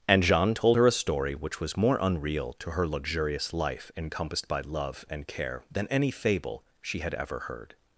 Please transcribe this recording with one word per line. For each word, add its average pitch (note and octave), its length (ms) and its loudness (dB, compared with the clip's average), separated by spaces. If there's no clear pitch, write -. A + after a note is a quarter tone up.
And F#2+ 160 8
Jeanne F#2 300 6
told A#2 240 4
her A#2+ 120 6
a A#2+ 60 10
story C#2 420 -2
which D2 260 -6
was D#2+ 160 -4
more A#2+ 240 4
unreal D2+ 600 0
to - 100 -8
her E2+ 160 0
luxurious D2+ 640 -2
life D2 440 -4
encompassed D#2 520 -6
by C#2+ 120 -2
love C#2+ 500 -6
and D2+ 160 -8
care B1+ 440 -8
than G#2 180 -4
any C3+ 220 0
fable F2+ 540 -2
she - 200 -6
had D#2 140 -4
ever C2 260 -6
heard. A#1 340 -12